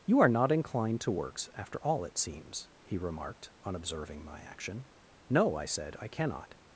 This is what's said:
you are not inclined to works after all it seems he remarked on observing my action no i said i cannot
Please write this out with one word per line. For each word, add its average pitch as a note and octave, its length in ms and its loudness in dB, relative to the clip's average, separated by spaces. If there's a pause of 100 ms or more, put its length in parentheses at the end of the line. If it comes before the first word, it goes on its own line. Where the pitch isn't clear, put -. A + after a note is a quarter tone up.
you B3 140 6
are D3+ 100 10
not A#2+ 220 6
inclined A#2+ 500 2
to A#2 100 0
works D2+ 420 -4
after - 280 -8
all C#3+ 220 0
it - 140 -6
seems - 520 -6 (140)
he G#2 140 -4
remarked E2 540 -6 (120)
on F#2 120 -4
observing D#2 500 -8
my D2 160 -12
action - 440 -10 (440)
no D3 260 4
i D2+ 100 -4
said D2 360 -6
i A2 60 -8
cannot B2 480 -4 (200)